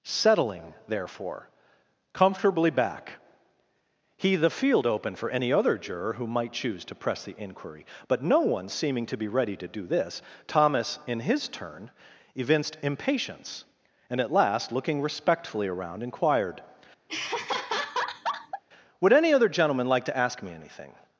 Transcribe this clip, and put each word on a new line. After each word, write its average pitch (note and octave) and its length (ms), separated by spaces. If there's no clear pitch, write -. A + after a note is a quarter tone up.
Settling, G#2 680
therefore, F#2+ 600
comfortably F#3+ 580
back, A#2 420
he F#3+ 180
the D#3+ 140
field A3 380
open G#2+ 280
for A2+ 140
any B2 240
other E3+ 240
juror F#2+ 360
who A#2 140
might A#2 260
choose G2+ 320
to - 100
press - 280
the G2 140
inquiry. F2+ 480
But B2 160
no B3 160
one A2+ 280
seeming B2 400
to B2 100
be G#2+ 100
ready G#2 300
to F2+ 100
do G2 180
this, G#2 360
Thomas D3 580
in A#2+ 140
his G#3 280
turn E2+ 440
evinced D3 460
impatience, C#3+ 840
and B2 100
at A#2 120
last, A#2+ 400
looking C#3 300
respectfully D3 680
around, F2+ 340
inquired: B2 640
"Would F#3+ 100
any D#4 220
other A#3+ 160
gentleman C#3 380
like B2+ 180
to C3+ 120
ask B2 240
me F#2 100
anything?" D2+ 420